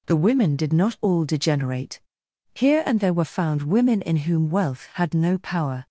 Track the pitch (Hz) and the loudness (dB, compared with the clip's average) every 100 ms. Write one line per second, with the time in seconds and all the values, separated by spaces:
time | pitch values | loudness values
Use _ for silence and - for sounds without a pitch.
0 | - 160 180 262 185 139 156 160 208 - | 0 2 2 2 2 0 0 2 0 0
1 | 196 175 151 151 160 143 131 127 - - | -2 0 0 -2 0 0 -2 -6 -8 -16
2 | _ _ _ _ _ - 269 302 311 220 | _ _ _ _ _ 0 2 2 2 0
3 | 190 170 160 - 160 151 143 214 247 214 | 2 0 -2 -2 -2 -2 0 2 2 0
4 | 180 160 147 165 156 185 160 127 - - | 0 -2 0 0 0 0 -2 -4 -12 -4
5 | 175 165 170 185 - 180 147 131 - | -2 0 0 -2 -2 -4 -4 -6 -8